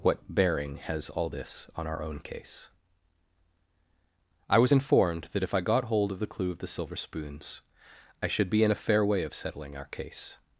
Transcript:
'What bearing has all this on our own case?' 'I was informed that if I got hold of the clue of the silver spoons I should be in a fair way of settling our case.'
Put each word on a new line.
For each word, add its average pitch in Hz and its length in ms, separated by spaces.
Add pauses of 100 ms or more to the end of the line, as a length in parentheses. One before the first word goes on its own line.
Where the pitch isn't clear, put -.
'What - 260
bearing 76 500
has 80 320
all 85 200
this - 480
on 80 100
our 78 160
own 76 180
case?' - 500 (1800)
'I 101 100
was 123 160
informed 101 600
that 95 100
if 92 120
I 95 60
got 113 240
hold 104 280
of 92 80
the 107 60
clue 92 260
of 87 80
the 92 80
silver 82 280
spoons 76 680 (600)
I 107 60
should 98 220
be 107 120
in 104 100
a - 40
fair 107 280
way 101 180
of 78 120
settling 71 420
our 69 100
case.' - 520 (220)